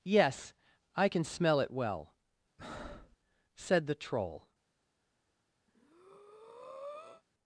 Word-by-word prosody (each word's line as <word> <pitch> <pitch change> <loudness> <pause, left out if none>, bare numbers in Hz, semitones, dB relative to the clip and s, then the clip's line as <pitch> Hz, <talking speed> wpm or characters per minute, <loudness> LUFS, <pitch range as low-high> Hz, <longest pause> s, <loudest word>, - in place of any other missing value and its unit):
"Yes, 195 -7 +3 0.4
I 195 +3 +4
can 180 -5 -1
smell 155 -5 +2
it - - 0
well," 100 - -5 1.4
said 175 -4 +2
the 150 0 -2
troll. - - -6
150 Hz, 70 wpm, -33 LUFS, 130-185 Hz, 1.4 s, I